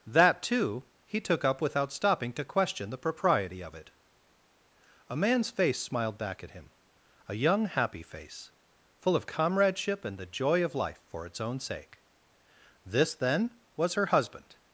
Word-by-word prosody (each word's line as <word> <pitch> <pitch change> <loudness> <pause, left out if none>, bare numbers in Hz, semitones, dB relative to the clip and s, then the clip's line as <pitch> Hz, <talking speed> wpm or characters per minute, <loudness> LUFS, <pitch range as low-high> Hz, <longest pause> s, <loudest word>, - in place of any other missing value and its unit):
That, 170 +11 +7
too, 215 - -1 0.2
he 215 +1 -4
took 170 -7 0
up 135 -1 +2
without 140 -2 0
stopping 140 -5 +1
to 145 +3 -5
question 170 - -1
the 130 - -7
propriety 130 - +1
of 80 -2 -12
it. 80 - -17 1.2
A - - -6
man's 230 +2 +2
face 185 - +1
smiled 115 -4 -3
back 105 -4 -6
at - - -13
him, - - -18 0.6
a - - -7
young, 165 - +3
happy 125 - -1
face, 80 -2 -14 0.5
full 185 -2 +2
of - - 0
comradeship 190 +4 +1
and 100 - -6
the 95 - -10
joy 135 - +1
of 170 - -2
life - - -4
for 80 - -10
its 85 +5 -10
own 120 +4 -4
sake. - - -9 0.8
This, 125 +12 +2
then, 220 - 0 0.2
was 175 +2 0
her 200 +1 +2
husband! - - 0
140 Hz, 165 wpm, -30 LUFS, -, 1.2 s, That